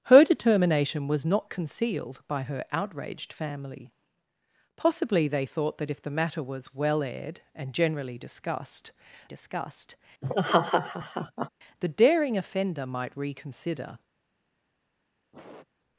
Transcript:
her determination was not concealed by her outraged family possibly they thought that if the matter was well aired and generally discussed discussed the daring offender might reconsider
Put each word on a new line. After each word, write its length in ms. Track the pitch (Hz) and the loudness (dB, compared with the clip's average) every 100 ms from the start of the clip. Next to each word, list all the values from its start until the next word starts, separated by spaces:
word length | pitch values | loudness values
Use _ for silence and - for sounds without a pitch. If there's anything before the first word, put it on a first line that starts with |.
her 200 | - 262 | 10 10
determination 840 | 311 302 233 208 175 151 143 151 143 | 10 4 4 4 6 4 2 -2 -2
was 180 | 147 | 0
not 240 | 160 202 - | 2 0 0
concealed 720 | - 156 - 233 160 - 131 - | -6 -6 -2 -2 -2 -6 -12 -6
by 160 | 143 | -4
her 220 | 123 135 - | -4 -6 -4
outraged 600 | 156 202 151 127 - - | -4 -4 -6 -8 -10 -12
family 600 | - 151 143 139 135 127 _ _ _ _ _ _ _ _ | -8 -6 -6 -10 -12 -16 _ _ _ _ _ _ _ _
possibly 520 | - 330 - 262 185 151 | 0 0 0 0 2 2
they 180 | 143 | 0
thought 320 | 135 - 151 - | 0 0 -2 -2
that 140 | 147 | -6
if 100 | 143 | -4
the 80 | 147 | -4
matter 320 | 147 165 165 | -2 -2 -2
was 320 | 131 135 - | -6 -8 -10
well 300 | 131 147 151 | -2 0 2
aired 380 | 135 - - 175 _ | -2 -6 -10 -12 _
and 200 | 160 135 | -10 -6
generally 440 | 127 160 151 131 123 | 2 2 2 -6 -10
discussed 760 | - - 175 156 - - - _ - - - | -12 -10 -6 -6 -8 -16 -18 _ -20 -20 -20
discussed 720 | 151 - 175 - - - - _ - 131 - - 170 - 165 - - - - - - - _ - _ | -18 -8 -8 -8 -12 -20 -20 _ -10 -4 0 4 4 4 -2 -2 -10 -10 -8 -8 -8 -10 _ -20 _
the 80 | 170 | -6
daring 480 | 147 240 330 285 208 | 4 6 6 2 -2
offender 500 | - 190 196 143 131 | -2 -2 -2 -2 -6
might 320 | 127 127 139 | -4 -6 -6
reconsider 800 | 143 135 143 - 170 151 - - _ _ _ _ _ _ _ _ _ _ _ _ _ - - - - _ _ | -6 -6 -12 -8 -6 -6 -8 -14 _ _ _ _ _ _ _ _ _ _ _ _ _ -20 -20 -20 -20 _ _